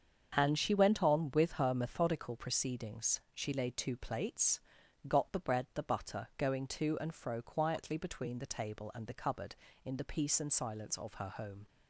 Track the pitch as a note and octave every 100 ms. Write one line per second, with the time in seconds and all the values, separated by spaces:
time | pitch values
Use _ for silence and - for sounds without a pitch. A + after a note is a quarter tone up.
0 | _ _ _ - C#3+ D3+ - G3+ G3 G#3+
1 | E3 D3+ D3+ D3+ E3 - C3 B2+ B2 -
2 | E3+ D#3+ - A#2+ - - C3 B2 A2 A2
3 | - - _ - - C3+ B2+ - - B2
4 | - A#2 G3+ - - - - - - _
5 | C#3 C#3+ - C#3 - B2+ - - - -
6 | - G2+ A2 - C3+ C3+ C3+ - D#3 D#3
7 | D#3+ - - A#2 - - D#3 D#3+ - D#3+
8 | F3 - A#2+ B2 C3+ - G#2+ G#2+ G#2+ A#2
9 | A2 - C#3+ C3 - - - - C3 C3
10 | C#3+ - D3 - D3 - B2 G#2+ G#2 -
11 | G#2+ - G2 - G#2+ G2+ G#2 _